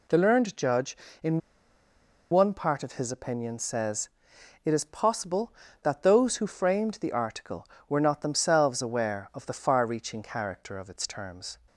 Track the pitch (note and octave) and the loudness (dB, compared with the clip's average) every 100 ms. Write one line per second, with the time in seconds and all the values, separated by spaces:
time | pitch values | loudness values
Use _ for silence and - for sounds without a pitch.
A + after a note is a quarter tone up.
0 | _ E3 G3 B3 A3+ - C3 B2 C3 - | _ 4 6 4 2 -2 0 0 -2 -12
1 | - - E3 D#3+ _ _ _ _ _ _ | -20 -8 -2 -2 _ _ _ _ _ _
2 | _ _ _ F3 G3 G3 E3 C#3+ C3+ - | _ _ _ 2 4 2 -2 -2 -6 -6
3 | A#2+ B2+ - A#2+ A#2 A#2 - A#2+ A2 G#2+ | -6 -6 -6 -6 -6 -8 -6 -4 -4 -4
4 | - _ _ - - _ D#3+ D3+ - - | -8 _ _ -20 -20 _ -2 0 -2 0
5 | G#3+ A3 F3 F#3 A#3 _ - _ D3 C#3+ | 0 0 -4 -4 -4 _ -20 _ -4 2
6 | F#3+ G#3+ B3+ - G3+ - F#3 G3 A3 G3+ | 6 6 6 0 -4 0 0 0 -2 -4
7 | E3+ A#2+ A2+ - - F2 - - _ C#3+ | -4 -2 -4 -6 -12 -12 -12 -20 _ 2
8 | D3+ D3 D3+ C#3+ - D#3+ C#3+ B2+ A#2+ A#2+ | 2 2 -4 -2 2 4 4 0 -4 -2
9 | A2 G2+ G2 C3 - - - B2+ A#2 A#2 | -2 -4 -8 -12 -10 -4 2 2 2 -2
10 | - A2+ - A#2+ G#2 F2+ - G2 F#2+ F2+ | -6 -12 -8 -6 -6 -8 -12 -12 -12 -10
11 | - - F#2+ F2+ - - _ | -10 -8 -12 -12 -16 -16 _